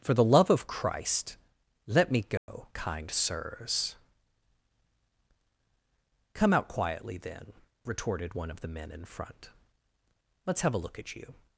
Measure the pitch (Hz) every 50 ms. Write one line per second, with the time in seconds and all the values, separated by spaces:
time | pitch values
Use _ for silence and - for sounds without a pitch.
0 | - - 127 120 117 113 127 160 185 - 190 135 - - - - - 92 - 76
1 | - - - - - - - - _ _ _ _ _ _ _ _ _ - 107 156
2 | 175 - 131 117 101 _ - 92 _ - - - - - _ - - 90 80 80
3 | 80 85 - - - - 92 80 - - - - 117 - - - - - - -
4 | - _ _ _ _ _ _ _ _ _ _ _ _ _ _ _ _ _ _ _
5 | _ _ _ _ _ _ _ _ _ _ _ _ _ _ _ _ _ _ _ _
6 | _ _ _ _ _ _ _ - 214 208 190 147 - - - - 95 85 80 -
7 | - 104 95 90 - 90 85 - 92 101 - - - _ _ _ _ 120 110 -
8 | - 117 98 82 87 87 - 90 82 82 82 - - 85 80 80 78 78 80 82
9 | 85 - - - 82 - - _ - - - _ _ _ _ _ _ _ _ _
10 | _ _ _ _ _ _ _ _ _ - 180 - - 156 117 95 82 - - -
11 | - - - - - - - - _ _ _